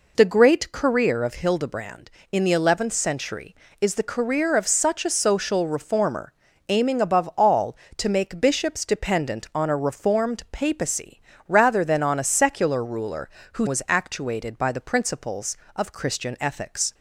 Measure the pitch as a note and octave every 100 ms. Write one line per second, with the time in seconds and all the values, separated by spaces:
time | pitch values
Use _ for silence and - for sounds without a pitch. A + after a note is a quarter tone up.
0 | _ - G3 G#3 B3 E4 - - C#4 B3
1 | A3 A#2 A#2+ - F3 F3+ C#3+ G#2+ G#2 -
2 | - - _ G3 F#3 E3+ E3 F3 A3+ -
3 | E3 C#3+ - G2+ - - - _ G3+ G#3+
4 | A3 - A#3 C#4 E4 C4+ G3 - D4+ E4+
5 | E4+ - G#3+ G3+ - F#3+ E3 D3+ - G#3+
6 | F#3+ G#2+ - _ _ _ - G#3 B3 C4
7 | G3 F3+ E3+ - G#3+ C3 G#2 - - -
8 | A3 G3 F#3+ F3 C4 C#4+ D#4 - - G#3
9 | - F#3 C3+ A2+ - D#3 D#3 D3 C#3+ -
10 | G#3 G#3+ A#3 A#3 - - D4 D4+ D#3 -
11 | - - _ - - G3 B3 A3 D#3+ D#3
12 | D3 C#3+ C3+ - C#4 - E3 C3 A#2+ A2+
13 | G#2+ D#2+ C#2 - - - G#3+ C3 - F3+
14 | - - C3 A2+ A2+ A#2 C3 B2 - B3
15 | - D3 B2 G2 - - - - G3+ -
16 | C#3+ - B2 B2 D3 - F2 - - _